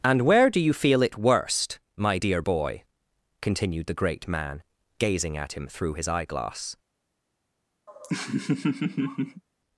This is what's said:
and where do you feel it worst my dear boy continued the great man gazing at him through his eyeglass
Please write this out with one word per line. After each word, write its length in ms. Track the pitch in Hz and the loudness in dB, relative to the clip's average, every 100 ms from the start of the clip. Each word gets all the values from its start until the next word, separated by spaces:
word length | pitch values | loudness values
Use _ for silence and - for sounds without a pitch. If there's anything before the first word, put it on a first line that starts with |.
and 200 | 127 131 | 4 4
where 260 | 127 220 262 | 6 6 6
do 100 | 185 | 4
you 140 | 156 | 2
feel 300 | 143 143 131 | 2 4 4
it 140 | 127 - | 4 2
worst 640 | 113 117 - - - - _ | 4 4 2 -2 -2 -8 _
my 220 | - 104 | -2 0
dear 260 | 92 101 90 | 2 2 2
boy 440 | 80 85 73 55 _ _ _ _ _ _ | 2 0 -2 -6 _ _ _ _ _ _
continued 480 | - 98 98 82 80 | -2 0 0 -2 -4
the 80 | |
great 320 | 82 92 76 - | -2 -2 -2 -4
man 380 | 82 73 73 _ _ _ _ | -4 -4 -10 _ _ _ _
gazing 380 | 107 90 85 76 | 0 0 -2 -4
at 160 | 73 | -6
him 160 | - 69 | -8 -10
through 240 | - 85 | -4 -4
his 160 | 76 80 | -2 -4
eyeglass 680 | 82 80 71 55 - - - _ _ _ _ _ _ _ _ _ _ - - - - - 135 - 135 151 135 151 - 139 - - - _ _ _ | -4 -4 -6 -6 -8 -14 -14 _ _ _ _ _ _ _ _ _ _ -20 -20 -6 -6 -4 -4 -2 -2 -2 -2 -4 -2 -4 -4 -8 -8 _ _ _